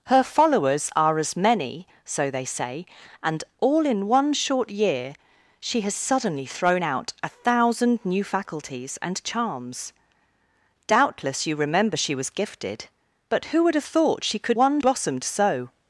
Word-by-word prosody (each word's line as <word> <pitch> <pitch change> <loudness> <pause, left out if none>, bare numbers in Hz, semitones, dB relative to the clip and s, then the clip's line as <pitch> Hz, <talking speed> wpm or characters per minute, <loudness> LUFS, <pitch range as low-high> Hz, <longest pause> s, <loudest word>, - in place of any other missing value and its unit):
Her 260 +1 +6
followers 250 - +3
are 155 0 +4
as 155 +1 -2
many, 195 -5 +1 0.2
so 145 -3 -2
they 130 -1 -5
say, 130 +6 -5 0.4
and 160 0 -2 0.2
all 300 +6 +3
in 205 -8 0
one 270 +5 +4
short 265 -4 0
year 165 -11 -1 0.5
she 235 - -2
has 205 -1 -2
suddenly 205 - -1
thrown 180 +6 +1
out 170 - -3
a - - -4
thousand 240 0 +2
new 190 +1 -1
faculties 150 -10 -6
and 180 +2 -5
charms. 155 - -5 0.9
Doubtless 135 -1 +2
you 160 -2 -2
remember 155 +7 +1
she 145 0 0
was 135 0 -4
gifted, 200 +2 -6 0.4
but - - 0
who 325 +2 +2
would 340 -2 +3
have 300 - 0
thought 320 -3 +1
she 215 - 0
could 235 +2 -1
one 275 +4 +4
blossomed 165 - 0
so! 135 -12 0
200 Hz, 155 wpm, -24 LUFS, 150-245 Hz, 0.9 s, Her